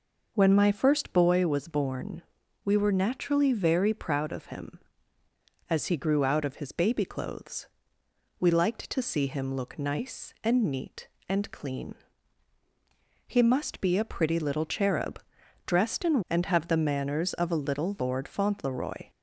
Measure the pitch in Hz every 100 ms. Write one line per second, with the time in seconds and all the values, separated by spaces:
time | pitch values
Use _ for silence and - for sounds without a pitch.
0 | _ _ _ - 196 196 208 202 262 294
1 | - 180 175 180 175 143 - 147 139 131
2 | - - _ _ _ _ - 208 208 190
3 | 196 262 - 285 277 233 170 170 202 220
4 | - 147 151 175 - - - - _ _
5 | _ _ _ _ _ _ _ 160 - 160
6 | 156 151 139 151 147 - 135 - 185 247
7 | 196 - - - - - - _ _ _
8 | _ _ _ _ 175 165 180 - - -
9 | - 151 139 139 135 135 123 - 143 147
10 | 254 - - _ 226 247 196 135 - -
11 | - _ - 196 202 - 139 131 - -
12 | _ _ _ _ _ _ _ _ _ _
13 | _ _ _ 247 233 262 - - 180 180
14 | 226 - 160 165 147 147 160 - 202 147
15 | - - _ _ - _ - 175 220 -
16 | 339 285 - 175 175 175 170 160 151 143
17 | 139 147 180 - 185 165 139 139 175 196
18 | 127 127 135 - 202 202 139 127 85 -
19 | - _